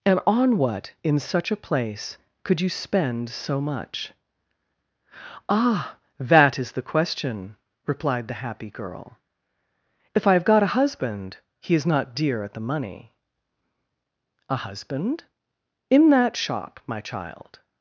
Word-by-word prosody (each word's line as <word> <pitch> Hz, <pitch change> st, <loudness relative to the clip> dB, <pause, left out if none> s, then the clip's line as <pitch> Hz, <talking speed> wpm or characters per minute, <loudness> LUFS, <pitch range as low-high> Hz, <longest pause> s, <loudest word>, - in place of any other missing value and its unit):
"And 190 Hz, -2 st, +5 dB
on 240 Hz, +3 st, +4 dB
what, 115 Hz, -, -2 dB
in 150 Hz, -3 st, +2 dB
such 175 Hz, -, -2 dB
a -, -, +2 dB
place, 120 Hz, -, -4 dB, 0.3 s
could 185 Hz, -4 st, +1 dB
you 185 Hz, +1 st, 0 dB
spend 125 Hz, -11 st, -2 dB
so 140 Hz, +3 st, -4 dB
much?" 145 Hz, -2 st, -6 dB, 1.3 s
"Ah! 225 Hz, +2 st, +1 dB, 0.2 s
that 140 Hz, 0 st, +7 dB
is 130 Hz, -3 st, -5 dB
the 130 Hz, -, -5 dB
question!" 125 Hz, -, -3 dB, 0.3 s
replied 140 Hz, -5 st, -2 dB
the 125 Hz, -, -7 dB
happy 110 Hz, -2 st, -9 dB
girl. -, -, -12 dB, 1.0 s
"If 215 Hz, -, +2 dB
I 195 Hz, -, +8 dB
have 180 Hz, -1 st, +3 dB
got 215 Hz, 0 st, +6 dB
a 200 Hz, -, +1 dB
husband, 115 Hz, -, -2 dB, 0.2 s
he 175 Hz, -, +1 dB
is 155 Hz, -, 0 dB
not 135 Hz, -7 st, 0 dB
dear 140 Hz, -8 st, -1 dB
at 100 Hz, -, -10 dB
the -, -, -10 dB
money." 125 Hz, -1 st, -6 dB, 1.4 s
"A -, -, 0 dB
husband! 145 Hz, -, -5 dB, 0.6 s
In 295 Hz, +5 st, +8 dB
that 245 Hz, -3 st, +4 dB
shop, -, -, -4 dB
my -, -, -6 dB
child?" -, -, -11 dB
145 Hz, 140 wpm, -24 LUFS, 120-195 Hz, 1.4 s, I